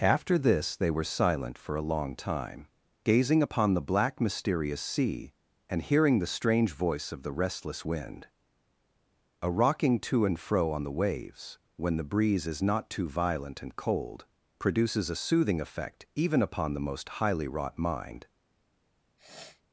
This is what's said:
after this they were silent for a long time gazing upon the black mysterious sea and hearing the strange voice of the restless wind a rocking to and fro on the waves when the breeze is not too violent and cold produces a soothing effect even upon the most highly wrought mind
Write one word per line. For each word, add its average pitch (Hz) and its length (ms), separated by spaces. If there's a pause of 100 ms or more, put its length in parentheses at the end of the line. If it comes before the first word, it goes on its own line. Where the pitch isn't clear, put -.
after 139 380
this 107 360
they 90 140
were 80 140
silent 73 560
for - 160
a 76 120
long 76 280
time 65 520 (380)
gazing 127 380
upon 107 320
the 78 140
black 107 340
mysterious 80 580
sea 69 540 (340)
and 87 140
hearing 143 380
the - 200
strange 113 320
voice 76 400
of 69 100
the 71 120
restless 82 520
wind 71 440 (1120)
a 90 80
rocking 120 520
to 120 220
and 95 160
fro 87 320
on 76 120
the 71 80
waves 73 680 (200)
when 82 200
the 78 120
breeze 101 360
is 80 160
not 101 300
too 87 180
violent 71 540
and 67 120
cold 71 520 (320)
produces 104 500
a 85 60
soothing 117 440
effect - 540
even 147 300
upon 78 320
the 71 120
most 69 220
highly 90 380
wrought 69 320
mind 60 480 (1500)